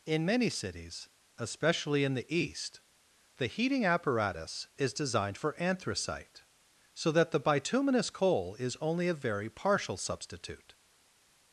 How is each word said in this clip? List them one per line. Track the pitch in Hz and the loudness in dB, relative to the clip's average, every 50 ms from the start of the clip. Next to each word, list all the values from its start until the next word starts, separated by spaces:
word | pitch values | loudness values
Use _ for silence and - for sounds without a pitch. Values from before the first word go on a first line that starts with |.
| _ | _
In | 160 156 156 160 | 0 0 2 2
many | 175 226 247 240 160 | 2 2 2 2 0
cities, | - - - 95 82 85 85 85 - - - - _ _ _ _ _ | 0 -2 -6 -6 -6 -8 -12 -12 -14 -14 -16 -18 _ _ _ _ _
especially | - 120 - - - - 160 170 - - 151 147 143 139 | -8 -8 -8 -4 0 2 2 2 2 0 0 2 2 4
in | 135 135 | 2 0
the | 127 - | -2 -2
East, | - 156 170 131 - - - - - - - _ _ _ _ _ _ _ _ _ _ _ | -2 -2 -2 -2 -2 -6 -10 -10 -12 -12 -16 _ _ _ _ _ _ _ _ _ _ _
the | - - | -4 -4
heating | 113 - - 233 262 277 262 226 | -2 0 0 0 2 2 2 4
apparatus | 180 170 170 - 151 123 113 104 98 87 82 80 - - - - - _ | 4 2 2 2 2 2 2 2 0 0 -4 -8 -10 -10 -12 -12 -14 _
is | - 139 123 - - | -2 -2 -2 0 -2
designed | 151 131 110 110 98 101 98 | -4 0 2 0 0 0 -4
for | - - 151 - | -4 -4 -4 -2
anthracite, | - 170 180 190 185 - - 98 - - - 78 69 - _ _ - - _ _ _ _ _ _ _ _ _ _ | 0 0 0 0 -2 -4 -4 -4 -4 -4 -4 -6 -8 -10 _ _ -20 -20 _ _ _ _ _ _ _ _ _ _
so | - - 170 | -2 -2 2
that | 147 170 160 160 | 4 4 4 4
the | - 156 | 2 2
bituminous | 135 160 147 143 - - - 262 277 277 254 247 - - | 4 4 2 2 2 0 0 2 2 4 2 2 2 0
coal | - - 196 190 165 107 87 90 101 | -2 2 4 4 4 4 0 -4 -6
is | 113 123 127 - - | -4 -4 -4 -4 -2
only | 156 156 165 175 175 | -2 -2 0 0 0
a | 180 175 | 0 0
very | 143 135 120 104 101 104 113 | 0 -2 -2 -2 -2 -4 -6
partial | - - - 196 202 175 - - 104 | -10 -2 2 4 4 4 2 -4 -6
substitute. | 92 - - 92 - - - 90 85 - - 78 - _ - - _ _ _ _ _ _ _ _ _ _ _ _ _ _ _ | -6 -4 -6 -6 -6 -6 -14 -12 -12 -12 -12 -14 -14 _ -20 -20 _ _ _ _ _ _ _ _ _ _ _ _ _ _ _